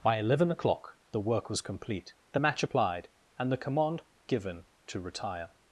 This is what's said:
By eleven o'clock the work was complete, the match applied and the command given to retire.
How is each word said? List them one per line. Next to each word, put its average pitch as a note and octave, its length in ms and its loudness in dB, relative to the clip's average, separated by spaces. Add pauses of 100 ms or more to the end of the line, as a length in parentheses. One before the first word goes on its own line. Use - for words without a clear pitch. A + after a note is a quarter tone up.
By A2+ 140 4
eleven C#3 320 4
o'clock - 480 0 (140)
the A2+ 80 0
work G#2 280 2
was G#2 140 -4
complete, - 540 -6 (160)
the C3+ 80 0
match D3 260 2
applied G2 480 0 (300)
and B2+ 120 0
the C3 60 2
command D#3 460 0 (240)
given F#2+ 380 -2 (200)
to - 140 -8
retire. F2 540 -8 (180)